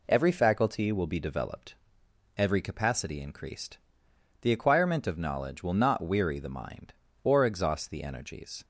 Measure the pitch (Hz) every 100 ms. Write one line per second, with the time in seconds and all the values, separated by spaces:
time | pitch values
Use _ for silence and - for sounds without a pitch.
0 | - 123 170 175 113 107 107 - 107 104
1 | 85 82 78 69 57 - - - _ _
2 | _ _ _ - 101 98 92 - 110 -
3 | 78 73 69 - 65 57 - - _ _
4 | _ _ _ _ 120 113 143 151 180 160
5 | 98 82 80 69 67 69 90 95 131 123
6 | 85 101 87 71 67 65 57 - - _
7 | _ _ 127 143 123 95 85 76 - 78
8 | 73 64 - - - -